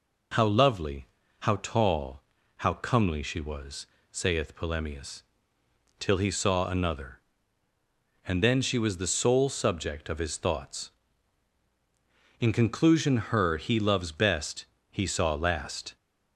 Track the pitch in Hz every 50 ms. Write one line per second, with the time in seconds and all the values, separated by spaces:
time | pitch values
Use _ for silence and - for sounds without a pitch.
0 | _ _ _ _ _ _ - - 113 107 104 113 135 139 113 92 78 73 71 69
1 | - _ _ _ _ _ _ _ - 117 104 95 - - - 110 113 98 82 76
2 | 69 65 65 - _ _ _ _ _ _ _ - - 95 87 - - - - 120
3 | 107 90 78 76 71 - - 85 73 73 73 69 69 71 71 - - _ _ _
4 | _ _ - - - 95 85 80 76 - - - 87 82 82 80 78 76 71 69
5 | 67 - - - _ _ _ _ _ _ _ _ _ _ _ _ _ _ _ _
6 | - - 101 90 101 101 87 - - 104 95 90 92 95 92 92 90 85 78 -
7 | 76 - - _ _ _ _ _ _ _ _ _ _ _ _ _ _ _ _ _
8 | _ _ _ _ _ - 92 90 95 120 127 135 127 - - 123 110 110 95 85
9 | 92 87 - - - 123 127 131 135 139 - - - 113 92 80 - 85 73 73
10 | - - 82 78 85 76 - - - 92 80 69 69 - - - - - _ _
11 | _ _ _ _ _ _ _ _ _ _ _ _ _ _ _ _ _ _ _ _
12 | _ _ _ _ _ _ _ _ 123 117 101 - 120 110 - - 165 165 165 156
13 | - 147 131 117 104 - - 110 92 85 80 78 - - 117 110 101 104 101 92
14 | 87 82 - - 110 104 87 78 78 - - - - _ _ _ _ _ _ -
15 | 98 85 - - 90 80 76 76 85 87 87 73 69 - - - - - - _
16 | _ _ _ _ _ _ _